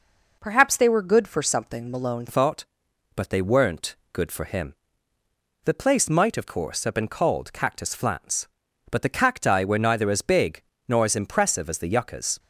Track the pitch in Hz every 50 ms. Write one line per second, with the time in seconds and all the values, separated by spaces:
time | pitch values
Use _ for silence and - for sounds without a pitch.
0 | _ _ _ _ _ _ _ _ - 214 202 254 277 269 - - 247 240 226 220
1 | 190 175 202 233 208 - - 156 135 - - 120 110 _ - 117 117 120 123 127
2 | 131 127 120 120 120 117 - 135 131 151 - - - _ _ _ _ _ _ _
3 | _ _ _ - 98 - - 95 92 95 120 135 131 98 80 76 - - - _
4 | _ _ - - 85 - - - 80 - - 95 78 69 - _ _ _ _ _
5 | _ _ _ _ _ _ _ _ _ _ _ _ _ - 156 - - 269 285 226
6 | - - 156 165 196 226 - - - - - - 82 67 - - - 117 104 110
7 | 110 104 - - 175 156 107 67 64 - - - - 117 - - - - - -
8 | - 113 90 - _ - - - - _ _ _ _ _ _ _ _ - - 117
9 | - 139 - - 247 254 247 - - 123 98 95 95 95 104 107 110 113 117 107
10 | 107 101 104 101 - - 185 175 117 82 78 - _ _ _ _ _ - 123 117
11 | 113 107 - 104 101 - - - 101 - - 95 80 78 80 - - 87 101 120
12 | - - - 62 58 - - - _